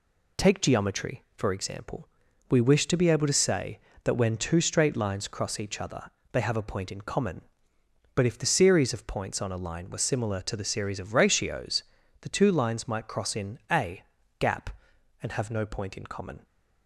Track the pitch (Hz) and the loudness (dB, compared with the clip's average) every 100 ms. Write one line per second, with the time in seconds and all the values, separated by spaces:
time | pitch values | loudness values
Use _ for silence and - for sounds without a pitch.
0 | _ _ _ - 185 196 - 113 101 - | _ _ _ 2 4 4 4 4 2 -2
1 | - 131 _ - 107 95 - - - - | -8 -12 _ -4 -2 -2 -6 -8 -12 -14
2 | - _ _ _ _ 127 120 147 - 170 | -16 _ _ _ _ 4 6 4 4 2
3 | 175 156 147 139 - 98 - 107 _ - | 4 4 2 2 0 -2 -6 -12 _ -6
4 | - 123 113 113 - 170 - - 151 120 | -2 2 2 0 2 2 4 2 2 2
5 | 104 98 - - 101 - 107 - 92 - | -2 -2 -8 -6 -6 -6 -8 -8 -8 -10
6 | - _ _ 127 110 113 101 104 95 98 | -14 _ _ -2 0 -2 -4 -6 -6 -10
7 | - 151 110 85 _ _ _ _ _ _ | -4 -2 -2 -6 _ _ _ _ _ _
8 | _ - 123 - - - 185 180 127 107 | _ 2 2 2 -2 6 8 8 4 -2
9 | - 110 95 - 98 92 90 85 87 104 | -8 -8 -6 -6 -6 -6 -6 -8 -10 -4
10 | - 127 113 95 - 104 98 - 101 95 | -2 0 0 -2 -4 -6 -4 -2 -2 -4
11 | 98 120 196 - 80 69 - - - _ | 0 4 4 2 -2 -6 -4 -6 -6 _
12 | _ _ - - 202 165 117 113 - 110 | _ _ -10 4 4 6 0 -2 -4 -6
13 | - - 101 113 98 117 _ 170 98 90 | -4 -6 -4 -6 -8 -10 _ -2 -2 -10
14 | _ _ _ _ 123 - - - _ _ | _ _ _ _ -2 -2 -10 -16 _ _
15 | _ _ 117 - 107 113 107 - 95 - | _ _ -8 -6 -4 -4 -4 -6 -8 -10
16 | 101 - 95 - _ _ _ _ | -12 -12 -12 -14 _ _ _ _